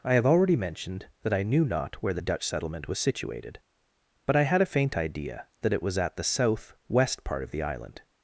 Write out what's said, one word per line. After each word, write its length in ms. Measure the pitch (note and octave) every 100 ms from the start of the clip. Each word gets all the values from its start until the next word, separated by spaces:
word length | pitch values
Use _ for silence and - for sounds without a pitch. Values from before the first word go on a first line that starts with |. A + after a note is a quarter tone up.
I 100 | C3+
have 120 | B2+
already 300 | B2 E3+ F#3
mentioned 520 | D3+ F#2 D#2+ - F#2 - _
that 100 | -
I 100 | G2
knew 220 | G2+ C#3
not 300 | D3 E2 C#2 -
where 120 | G#2
the 80 | F2
Dutch 240 | E2+ F2
settlement 420 | - D#2+ E2 D#2+ C#2+
was 120 | -
situated 600 | - - - A#1 A#1+ - _ _ _ _ _ _
but 100 | -
I 80 | C#3+
had 180 | C#3 F#3
a 40 |
faint 340 | F#3 C#3+ C#3 -
idea 500 | D#2+ D2+ C#2+ A#1 - _
that 120 | A2+
it 80 | G2+
was 160 | F#2+ F#2
at 180 | E2+ -
the 80 |
south 520 | F2 - A#2+ A2 - - _
west 360 | A#2+ C3 -
part 200 | - C2+
of 80 | B1+
the 120 | D2+
island. 380 | D2 C2 A1 - _ _